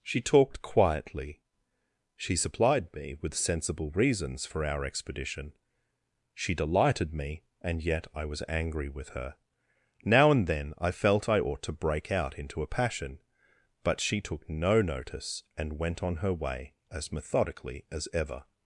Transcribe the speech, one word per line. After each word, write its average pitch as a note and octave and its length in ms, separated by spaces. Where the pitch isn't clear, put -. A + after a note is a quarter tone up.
She - 180
talked - 400
quietly. D#2 800
She - 200
supplied A2+ 580
me C#2+ 280
with D#2 120
sensible D#2+ 580
reasons F2 540
for D#2 200
our D2 200
expedition. C#2+ 680
She - 200
delighted E2 600
me, D2+ 300
and E2 220
yet D#2+ 300
I D2+ 120
was D2 220
angry D#2 420
with C#2 200
her. C2 260
Now C3 280
and A2+ 160
then D2+ 320
I F2 120
felt G#2 380
I G#2+ 100
ought C#2+ 240
to - 80
break D#2 400
out D#2+ 280
into D2+ 240
a D2+ 40
passion, C#2+ 520
but F2 160
she G#2 220
took - 280
no F2+ 320
notice C#2 600
and D2+ 240
went E2 220
on F2+ 160
her F#2+ 160
way C2 400
as - 220
methodically - 800
as D#2 220
ever. C#2 320